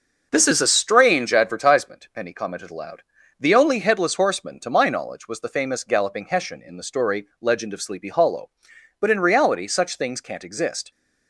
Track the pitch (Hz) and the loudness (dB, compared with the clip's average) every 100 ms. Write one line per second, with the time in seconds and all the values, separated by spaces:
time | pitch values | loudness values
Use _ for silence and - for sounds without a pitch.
0 | _ _ _ 311 - 156 131 - - 226 | _ _ _ 2 2 2 2 2 4 6
1 | 262 151 117 120 113 113 143 143 - - | 6 4 2 2 2 2 4 4 2 -20
2 | - - 90 - 98 90 92 82 78 - | -16 -14 -12 -10 -10 -10 -12 -14 -14 -16
3 | _ _ _ _ 139 220 302 247 180 214 | _ _ _ _ 2 4 4 2 0 0
4 | 165 - 196 185 - 69 117 165 247 101 | 0 0 0 0 -10 -12 -2 2 2 -2
5 | 62 65 - 113 120 143 135 123 - 113 | -6 -12 -12 -10 -6 -6 -4 -6 -2 0
6 | 98 104 98 180 - 71 60 87 - 135 | 0 -6 -4 -4 -4 -14 -16 -16 -8 -2
7 | 117 101 101 _ 117 117 107 98 - 95 | -2 -2 -8 _ -2 -2 -4 -10 -10 -10
8 | 98 - 160 78 - _ _ - _ _ | -4 2 2 0 -12 _ _ -20 _ _
9 | 208 208 175 226 220 95 98 - - - | -2 2 4 4 2 0 -4 -4 -4 -4
10 | 131 127 - 175 175 107 151 - - _ | -6 -6 -10 -12 -12 -6 -4 -4 -14 _
11 | _ _ | _ _